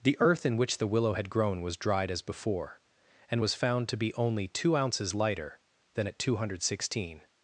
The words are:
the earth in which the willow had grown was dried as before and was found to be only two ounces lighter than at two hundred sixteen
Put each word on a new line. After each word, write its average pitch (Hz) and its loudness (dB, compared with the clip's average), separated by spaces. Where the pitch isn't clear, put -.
the 135 4
earth 170 4
in 117 2
which 123 0
the 110 0
willow 110 2
had 101 -2
grown 101 2
was 87 -4
dried 95 0
as 90 -4
before 95 -6
and 117 0
was 107 0
found 123 0
to 117 -4
be 113 0
only 113 0
two 165 0
ounces 110 -2
lighter 104 -2
than 104 0
at 98 -6
two 127 0
hundred 98 -4
sixteen 87 -4